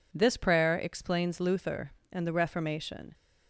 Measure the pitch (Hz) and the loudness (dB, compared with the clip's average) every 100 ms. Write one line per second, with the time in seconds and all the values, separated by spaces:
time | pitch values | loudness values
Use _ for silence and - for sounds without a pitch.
0 | _ 160 226 - - 165 160 170 - - | _ 2 2 2 4 4 4 2 -4 -8
1 | - 175 175 170 180 185 - - 143 - | -2 0 0 0 0 0 -2 -6 -8 -14
2 | _ 190 170 165 170 175 156 151 - - | _ -4 -2 0 0 -2 -4 -4 -8 -12
3 | - - _ _ | -16 -20 _ _